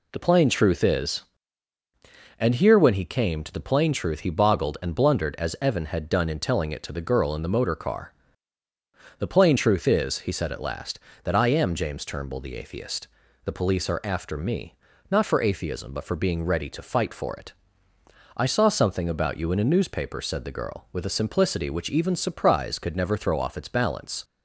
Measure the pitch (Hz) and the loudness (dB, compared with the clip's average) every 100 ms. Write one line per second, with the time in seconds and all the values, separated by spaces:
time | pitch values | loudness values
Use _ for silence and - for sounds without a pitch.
0 | _ - - 180 143 - 104 87 101 69 | _ -4 4 6 6 6 4 4 2 2
1 | 69 - _ _ _ _ _ _ _ _ | -2 -6 _ _ _ _ _ _ _ _
2 | - - - _ 117 120 202 220 147 98 | -20 -20 -20 _ 0 4 6 8 8 4
3 | 87 - 104 78 78 87 - 135 160 143 | -2 -2 0 -2 -6 -10 0 0 2 0
4 | 87 76 92 78 104 95 76 73 87 78 | -2 -2 -4 2 4 4 0 -2 -4 2
5 | 143 127 76 - 85 - 135 101 78 85 | 2 4 -2 -2 -4 -2 -2 -2 -4 -4
6 | 78 92 82 78 - 120 78 73 - 85 | 0 0 0 -2 -2 0 -2 -6 -8 -8
7 | 82 123 73 76 85 113 113 78 - 53 | 0 0 2 -2 0 0 0 -2 -4 -6
8 | - _ _ _ _ _ _ _ _ _ | -10 _ _ _ _ _ _ _ _ _
9 | - _ 101 190 180 131 117 95 - 90 | -20 _ 0 6 6 6 4 2 4 2
10 | 67 - - - 78 - 67 55 - - | 0 -4 -6 -4 -6 -4 -6 -6 -10 -14
11 | - - - 98 120 151 117 78 78 71 | -16 -10 -2 2 2 2 0 -2 -4 -6
12 | - 71 69 67 65 58 - 73 - - | -8 -8 -6 -8 -8 -10 -10 -12 -10 -10
13 | - _ _ _ - - 92 92 - 87 | -12 _ _ _ -10 -2 0 0 0 -4
14 | 104 92 - 73 90 92 - _ _ _ | -2 -6 -4 -6 -4 -6 -8 _ _ _
15 | _ 196 214 151 110 95 80 64 58 67 | _ 0 2 2 0 0 -4 -6 -8 -10
16 | - 85 95 82 82 82 76 - - 127 | -6 -2 0 0 0 -2 -2 -12 -4 -2
17 | 107 - 60 - - _ _ _ _ _ | -2 -6 -8 -8 -14 _ _ _ _ _
18 | _ _ _ - 127 - 214 - 107 90 | _ _ _ -4 -2 4 2 4 2 2
19 | 85 80 78 - 82 95 113 175 190 - | -4 0 -2 -2 0 2 4 2 2 -4
20 | 71 - - 73 69 65 57 - _ 90 | -6 -8 -6 -6 -6 -8 -8 -10 _ -6
21 | 92 - 107 - 190 87 73 78 - 147 | -4 -2 -2 2 0 0 -4 -4 -2 -2
22 | 170 175 - - 190 85 60 - 87 82 | 0 -2 -4 2 2 2 -2 -6 -4 -2
23 | 90 104 - 76 65 - - 120 110 65 | -2 0 0 -2 -2 -6 -4 -2 -2 -4
24 | - - - _ | -10 -12 -14 _